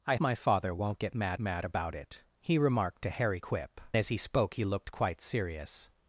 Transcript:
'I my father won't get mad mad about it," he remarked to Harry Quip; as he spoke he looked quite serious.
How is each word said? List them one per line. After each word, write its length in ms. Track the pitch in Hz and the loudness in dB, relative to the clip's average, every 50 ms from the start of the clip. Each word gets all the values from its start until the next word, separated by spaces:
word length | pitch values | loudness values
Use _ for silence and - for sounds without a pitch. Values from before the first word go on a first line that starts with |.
| _ | _
'I 80 | - 135 117 | 2 2 2
my 140 | - 131 120 | 4 0 0
father 400 | - - - 104 92 - 92 87 | 2 4 4 4 4 2 0 -2
won't 240 | 87 104 104 101 - | 0 -2 -2 -2 -2
get 160 | - 98 - | -4 -4 -2
mad 260 | 113 104 92 92 92 | -2 -2 0 -2 -2
mad 260 | 104 98 90 87 - | -2 -2 -2 -2 -4
about 300 | 87 - 82 82 82 80 | -4 -4 -4 -4 -4 -6
it," 280 | 76 - _ - - - _ _ _ | -8 -10 _ -16 -20 -20 _ _ _
he 180 | _ - 165 156 | _ 0 2 4
remarked 440 | 147 139 123 117 95 - - _ | 4 4 4 4 2 0 -2 _
to 60 | - 92 | -6 -4
Harry 320 | - - 123 107 95 87 | -2 0 0 0 0 -2
Quip; 420 | - - 113 90 69 - _ - - - - | -2 -2 -2 -4 -4 -8 _ -18 -8 0 2
as 120 | 113 101 - | 2 2 2
he 80 | 117 | 0
spoke 380 | 101 - - - 135 110 92 - | -2 -2 0 2 2 2 2 0
he 100 | - 107 | -2 0
looked 260 | 98 98 98 _ - | 0 0 -2 _ -8
quite 300 | - - 117 95 85 - | -2 0 0 0 0 -4
serious. 680 | - - - 120 95 87 80 76 73 - - - - - _ _ _ | -6 -2 -2 -2 -2 -2 -4 -6 -8 -8 -8 -8 -10 -12 _ _ _